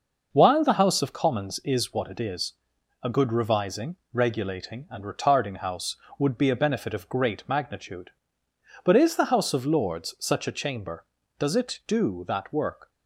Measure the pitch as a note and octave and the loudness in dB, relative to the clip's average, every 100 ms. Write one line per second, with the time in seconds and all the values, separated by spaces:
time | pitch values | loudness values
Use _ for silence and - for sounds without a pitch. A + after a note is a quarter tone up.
0 | _ _ _ C3+ F#3+ D4+ D4 G#3 F#3+ - | _ _ _ 6 8 8 2 4 4 2
1 | C3+ - E3 A2+ G2 - D3+ B2+ A2+ A2 | -4 0 0 0 -6 -8 -2 -2 -2 -4
2 | F#2 - A2+ F2+ - _ _ _ _ _ | -6 -6 -6 -4 -8 _ _ _ _ _
3 | B2 B2 C3 A#2 A2 G#2+ G2 G2 C3 F3+ | -2 2 2 2 2 2 0 -6 -8 -10
4 | _ A#2+ A#2+ A2 G2 F#2 - A2+ D3+ A#2 | _ 0 0 0 -4 -6 -10 -14 -12 -12
5 | G2+ - C#3+ C#3 G#2 F#2+ F#2+ F2+ - - | -10 0 4 4 2 -6 -6 -6 -8 -10
6 | - - C#3 A#2+ C#3 A#2+ D3 B2+ - G#2 | -20 -2 -2 2 0 2 0 0 -4 -8
7 | - B2+ B2+ G2 - C#3 C#3 G2+ - F2+ | -6 0 0 -2 -4 -4 -4 -12 -12 -14
8 | F2 _ _ _ _ _ _ - - G#3 | -14 _ _ _ _ _ _ -4 4 6
9 | E4 - C#4+ A#3 - C#3 C3 D#3+ G2 E2 | 6 2 2 2 0 -2 0 0 0 -4
10 | - - - C#3+ - - D3 B2 F#2 E2+ | -10 -10 -4 -2 -2 -6 -8 -8 -10 -12
11 | _ _ _ _ C#3+ G#3 B3 - - A3+ | _ _ _ _ 0 0 -2 -10 -4 0
12 | D3+ F2+ F2+ G2+ - D3 G#2+ - - _ | 0 -2 -4 -6 -4 -4 -4 -6 -20 _